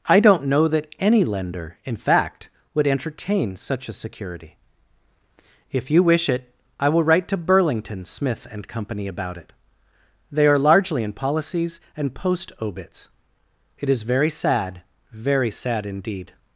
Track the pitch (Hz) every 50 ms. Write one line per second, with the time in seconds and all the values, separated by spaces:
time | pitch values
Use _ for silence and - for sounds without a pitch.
0 | _ - 165 220 208 214 190 151 135 139 139 147 160 156 151 156 147 _ - -
1 | 185 208 233 226 175 117 101 98 92 90 87 87 82 82 - _ _ 135 117 -
2 | - - 160 165 90 78 _ _ - - _ _ _ _ _ 151 143 143 135 135
3 | - 160 147 - - - 208 196 131 98 95 - - - 139 127 - - 104 -
4 | - 107 - - 101 92 87 82 82 82 _ _ _ _ _ _ _ _ _ _
5 | _ _ _ _ _ _ _ _ _ _ _ _ _ _ - 127 127 - 147 170
6 | 185 170 170 165 - - 127 127 - _ _ _ _ _ _ - 143 143 156 165
7 | 156 156 160 180 175 - 196 175 165 160 190 190 185 156 123 110 104 - 107 95
8 | 90 - - - 143 135 117 - - - 107 104 98 - - 117 104 - 110 104
9 | 101 98 87 90 92 90 90 87 - _ _ _ _ _ _ _ _ _ _ _
10 | _ _ _ _ _ _ 143 151 147 147 143 143 139 151 165 190 185 - 165 127
11 | 110 104 101 - 135 135 151 156 147 - - 170 170 170 - - _ _ _ 156
12 | 143 135 131 - - 185 180 180 - - - - 113 107 87 92 87 - - -
13 | - _ _ _ _ _ _ _ _ _ _ _ _ _ _ _ - 135 135 117
14 | 104 113 127 131 147 160 - - - 160 131 113 98 92 92 87 _ _ _ _
15 | _ _ 110 107 113 135 139 135 127 113 - - - 131 117 110 101 101 98 98
16 | 95 117 101 95 90 - _ _ _ _ _